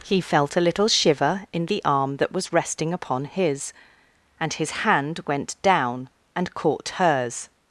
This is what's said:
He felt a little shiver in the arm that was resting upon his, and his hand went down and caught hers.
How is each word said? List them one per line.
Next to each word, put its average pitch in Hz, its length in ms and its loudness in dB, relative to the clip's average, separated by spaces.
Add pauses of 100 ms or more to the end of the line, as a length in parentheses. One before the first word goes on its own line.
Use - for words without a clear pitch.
He 196 180 2
felt 151 360 2
a 175 40 2
little 175 260 2
shiver 175 640 2
in 170 140 -2
the 202 180 -4
arm 139 320 2
that 147 140 -2
was 180 200 -4
resting 160 420 0
upon 139 320 -4
his, 147 460 -2 (680)
and 160 140 0
his - 180 -2
hand 165 560 0
went 143 340 -4
down 131 480 0 (260)
and 175 180 -4
caught - 360 -2
hers. 135 600 0 (200)